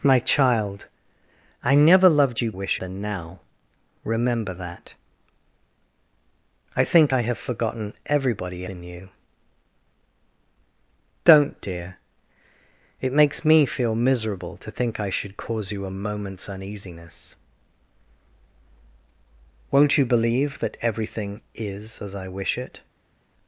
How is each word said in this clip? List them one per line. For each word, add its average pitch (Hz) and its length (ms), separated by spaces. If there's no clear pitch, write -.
My 131 140
child, 113 680
I 131 120
never 175 340
loved 143 320
you 117 100
wish 95 320
than 92 260
now; 90 400
remember 113 480
that. 87 400
I 131 80
think 151 300
I 127 100
have 117 160
forgotten 110 560
everybody 104 600
in 90 160
you." 90 260
"Don't, 151 360
dear! 90 380
it 131 100
makes 147 320
me 156 220
feel 113 300
miserable 107 600
to - 120
think 120 300
I 104 100
should - 280
cause 110 340
you 98 140
a 95 140
moment's 101 480
uneasiness. 95 880
Won't 143 260
you 135 80
believe 120 540
that - 220
everything 107 600
is 104 440
as 101 140
I 95 140
wish 95 320
it?" - 220